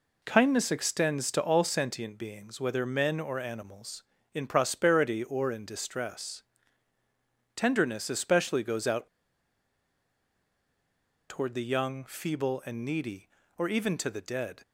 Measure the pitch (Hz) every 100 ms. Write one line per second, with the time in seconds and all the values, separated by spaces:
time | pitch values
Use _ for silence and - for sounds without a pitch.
0 | _ _ - 220 269 262 - 147 - -
1 | 156 143 127 - 165 160 170 - 131 -
2 | 113 107 113 104 104 - 127 127 123 131
3 | 147 160 147 131 123 117 101 98 107 -
4 | _ _ _ 151 135 147 127 - 170 165
5 | 131 110 120 131 135 113 104 107 - 127
6 | 117 - - - _ _ _ _ _ _
7 | _ _ _ _ _ - 226 247 139 107
8 | - 123 - 175 - 135 113 113 120 113
9 | - _ _ _ _ _ _ _ _ _
10 | _ _ _ _ _ _ _ _ _ _
11 | _ _ _ - 131 120 120 131 131 135
12 | 131 - 170 151 135 131 - 117 127 156
13 | 127 95 _ _ _ - 175 214 208 156
14 | 135 101 - 127 110 - -